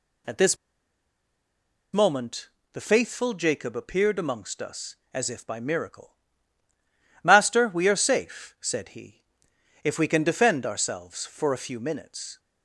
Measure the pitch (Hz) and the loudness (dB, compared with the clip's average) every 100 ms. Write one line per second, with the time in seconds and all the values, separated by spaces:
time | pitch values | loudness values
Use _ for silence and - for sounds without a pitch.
0 | _ _ - 120 185 - _ _ _ _ | _ _ -14 2 2 2 _ _ _ _
1 | _ _ _ _ _ _ _ _ _ 196 | _ _ _ _ _ _ _ _ _ 4
2 | 202 139 120 - - _ _ 127 - 220 | 4 2 -6 -10 -14 _ _ -14 2 2
3 | 233 - 247 190 165 143 127 113 - 180 | 2 -4 -4 0 0 0 -4 -8 -6 0
4 | 208 202 151 113 92 - - - - - | 0 0 -4 -6 -8 -10 -10 -10 -14 -16
5 | _ 135 123 113 - 113 123 160 101 - | _ -6 -6 -8 -10 -8 -4 -4 -4 -12
6 | - _ _ _ _ _ _ _ _ _ | -20 _ _ _ _ _ _ _ _ _
7 | _ _ 165 202 196 233 240 170 185 196 | _ _ 6 8 8 2 2 2 2 2
8 | - 220 85 - - _ - 120 - 113 | 2 0 -2 -16 -18 _ -6 -6 -8 -16
9 | 104 _ _ _ _ _ _ _ 156 143 | -20 _ _ _ _ _ _ _ -4 0
10 | 156 160 156 156 233 151 117 101 - 95 | 2 2 2 4 4 4 -4 -4 -4 -6
11 | 87 - - - 151 131 - 120 131 139 | -10 -14 -14 -4 -2 -2 -6 -8 -6 -6
12 | - - - - _ _ | -10 -14 -14 -16 _ _